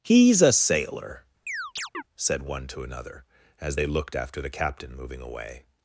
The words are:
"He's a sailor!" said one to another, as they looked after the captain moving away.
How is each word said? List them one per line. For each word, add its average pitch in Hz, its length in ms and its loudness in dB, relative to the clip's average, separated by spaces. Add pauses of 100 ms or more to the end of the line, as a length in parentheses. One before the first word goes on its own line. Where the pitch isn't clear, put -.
"He's 240 380 8
a 151 100 8
sailor!" - 720 -2 (920)
said - 280 -4
one 67 240 -8
to 65 160 -10
another, 60 420 -12 (340)
as 73 200 -4
they 73 100 0
looked 76 300 -4
after 65 260 -6
the 69 80 -8
captain 67 460 -8
moving 64 260 -12
away. 60 440 -14 (180)